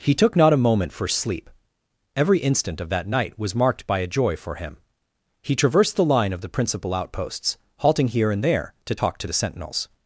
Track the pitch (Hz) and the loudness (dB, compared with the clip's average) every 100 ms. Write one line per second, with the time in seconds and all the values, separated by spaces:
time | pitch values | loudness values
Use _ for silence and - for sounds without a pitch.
0 | - 139 226 175 156 147 120 110 - - | 0 4 4 6 6 6 4 2 0 -4
1 | 92 - 113 92 - - _ _ _ _ | -4 -4 -4 -6 -8 -20 _ _ _ _
2 | _ 135 156 190 135 135 - 82 85 90 | _ -2 2 2 2 0 -2 -6 -4 -4
3 | 90 127 107 - 104 110 127 123 - 95 | -2 -4 -4 -6 -6 0 0 0 -4 -4
4 | 90 135 117 80 - 76 80 - _ _ | -2 -2 -2 -2 -8 -10 -10 -14 _ _
5 | _ _ _ _ - 135 135 160 208 - | _ _ _ _ -4 0 4 4 4 2
6 | 165 131 101 90 104 - 117 98 95 92 | 2 2 0 -4 -6 -2 -2 -4 -4 -4
7 | 87 - 95 - - - _ _ 143 156 | -4 -8 -8 -6 -8 -8 _ _ 2 2
8 | 127 117 107 101 135 120 - _ - 113 | 0 2 0 0 0 -2 -4 _ -8 -2
9 | 92 - - - 98 - 76 - - _ | -2 -2 -6 -4 -4 -6 -8 -8 -10 _